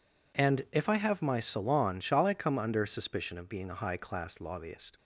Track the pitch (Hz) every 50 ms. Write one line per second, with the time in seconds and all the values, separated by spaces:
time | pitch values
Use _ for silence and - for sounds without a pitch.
0 | _ _ _ _ _ _ _ - 139 139 139 131 - - - 151 - - 214 214
1 | 208 214 208 - 156 143 127 113 - - - 110 95 117 143 151 120 98 90 92
2 | - - 139 143 175 196 196 - - 160 139 127 107 113 110 110 104 101 - 107
3 | - - - 98 - - 85 87 87 95 - 95 95 92 90 - - 92 90 90
4 | - - 101 90 82 82 - - 90 82 90 87 82 82 - - - - - _
5 | _